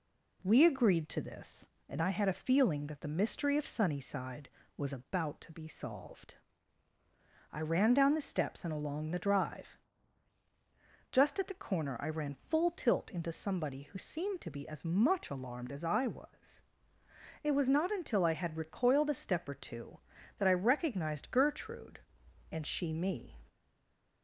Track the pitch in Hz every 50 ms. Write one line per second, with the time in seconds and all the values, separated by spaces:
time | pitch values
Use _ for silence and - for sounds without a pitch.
0 | _ _ _ _ _ _ _ _ - 185 214 254 320 339 277 - 247 208 180 165
1 | 156 - - 160 - 117 - - 170 - - - - _ _ _ _ - - 147
2 | 160 185 180 185 208 196 175 - - - 254 285 269 196 151 143 147 147 151 -
3 | - 147 151 165 202 - - - - 285 285 294 294 - - - 208 165 147 143
4 | - - - 135 127 127 127 131 139 - _ - - _ _ - 143 135 139 127
5 | - _ - 180 165 151 - _ - - 156 - 156 156 - - - 117 107 98
6 | - - - - - - - _ _ _ _ _ _ _ _ _ _ _ _ _
7 | _ _ _ _ _ _ _ - - _ - 151 160 156 165 175 208 226 247 277
8 | 277 277 302 320 - - - - 151 - - - - 165 156 151 147 143 143 151
9 | 156 156 170 175 - 202 202 196 165 117 - - - - - _ _ _ _ _
10 | _ _ _ _ _ _ _ _ _ _ _ _ _ _ _ _ _ _ - _
11 | _ _ - 247 285 285 - - 381 - 370 _ - - 196 165 151 143 127 -
12 | - 156 151 160 151 147 143 - - - - 320 339 349 339 - - 240 185 135
13 | - - - 170 160 170 160 - - 208 190 180 160 143 135 135 143 - - 185
14 | - - - 311 359 415 403 349 - - 135 143 143 - 151 - - 165 170 190
15 | 226 302 381 - - - 143 131 127 123 123 123 123 123 139 143 170 165 175 240
16 | 269 233 135 - - - _ _ - - - - _ _ _ _ _ _ _ _
17 | _ _ - - - - - - - 294 277 285 269 247 269 294 330 349 427 381
18 | 311 - 233 196 175 165 160 - 180 160 156 160 160 - - - - 240 269 294
19 | 302 269 277 - - - 185 160 - - 139 - - - 123 117 104 - - -
20 | _ _ - - - - _ _ 202 190 185 180 185 226 285 - - 302 220 190
21 | 160 156 151 143 - - - 240 277 294 285 - - - - 76 - - - -
22 | - _ _ _ - - - - - - - 160 147 - - - 180 160 156 160
23 | 175 196 170 120 - - - - - _ _ _ _ _ _ _ _ _ _ _
24 | _ _ _ _